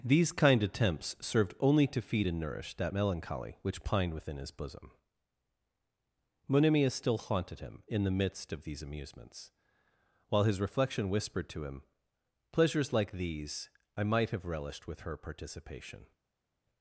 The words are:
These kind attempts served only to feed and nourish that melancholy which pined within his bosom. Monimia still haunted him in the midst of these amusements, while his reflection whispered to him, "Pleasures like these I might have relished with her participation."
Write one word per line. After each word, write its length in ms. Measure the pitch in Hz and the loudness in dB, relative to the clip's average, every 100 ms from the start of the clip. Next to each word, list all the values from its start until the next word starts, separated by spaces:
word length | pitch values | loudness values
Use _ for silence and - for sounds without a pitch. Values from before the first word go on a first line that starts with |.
These 280 | 117 151 165 | 6 4 4
kind 320 | - 147 123 | 4 6 6
attempts 520 | 101 - 107 76 - - | 2 2 2 2 -8 -10
served 320 | - 113 98 - | 0 2 2 2
only 260 | 135 151 139 | 4 6 4
to 140 | 117 | 0
feed 260 | - 110 92 | -2 0 2
and 140 | 85 | 0
nourish 340 | 78 55 - - | -4 -6 -10 -6
that 200 | 85 | -4
melancholy 640 | 98 101 85 - 67 57 - | 0 0 -2 -4 -8 -8 -6
which 200 | 98 - | -6 -4
pined 300 | - 104 90 | 0 0 0
within 240 | 78 - 71 | -4 -8 -8
his 160 | 69 | -10
bosom. 400 | - 71 - - _ _ _ _ _ _ _ _ _ _ _ _ _ _ _ - | -8 -10 -10 -20 _ _ _ _ _ _ _ _ _ _ _ _ _ _ _ 2
Monimia 420 | 139 156 151 135 | 4 6 6 4
still 260 | - - 110 | 0 -2 -2
haunted 440 | - 101 87 - | 0 -2 -2 -10
him 220 | 64 53 - | -12 -14 -4
in 160 | 110 | 0
the 60 | 98 | 2
midst 420 | 95 95 - - | 2 0 -2 -10
of 120 | 78 | -10
these 180 | 78 73 | -8 -8
amusements, 720 | 71 76 69 - 58 - - _ _ _ _ _ _ _ _ | -8 -8 -10 -16 -18 -20 -20 _ _ _ _ _ _ _ _
while 160 | 104 | 2
his 160 | 107 95 | 4 2
reflection 480 | 98 - 131 - 98 | -2 -2 -2 -2 -2
whispered 400 | 104 - 95 - | -2 -2 -6 -8
to 160 | 85 | -8
him, 180 | 71 69 _ _ _ _ _ _ _ | -8 -10 _ _ _ _ _ _ _
"Pleasures 400 | - 160 156 135 | 2 2 2 0
like 200 | 117 101 | 0 0
these 580 | 90 87 78 73 - - _ _ - | -2 -4 -4 -8 -10 -14 _ _ -4
I 80 | |
might 280 | 104 113 113 | 0 2 0
have 120 | 104 | -2
relished 420 | 87 80 71 - - | -4 -6 -6 -10 -12
with 160 | 76 | -10
her 140 | 85 76 | -8 -8
participation." 920 | 82 76 76 - - 69 - 50 - _ _ _ _ _ _ _ | -10 -10 -10 -12 -12 -14 -14 -18 -20 _ _ _ _ _ _ _